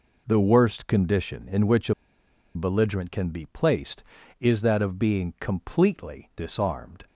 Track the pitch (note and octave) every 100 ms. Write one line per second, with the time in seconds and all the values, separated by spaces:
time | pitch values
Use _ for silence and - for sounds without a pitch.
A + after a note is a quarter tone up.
0 | _ _ - G#2+ G2 A#2+ A#2+ - - G#2+
1 | F2 G2+ - A#1 A1+ G2 G#2 A#2 - A2
2 | _ _ _ _ _ E2+ F#2 G2 G#2+ F#2+
3 | F2+ - F2+ D#2+ D2+ - D#3+ C#3+ - -
4 | _ - - _ A#2+ A2+ A2+ G#2+ G2+ F#2
5 | A2 G2+ F2 - - F#2+ - - G3 -
6 | E2 G2+ - - E2 - G2 C2+ A#1+ -
7 | -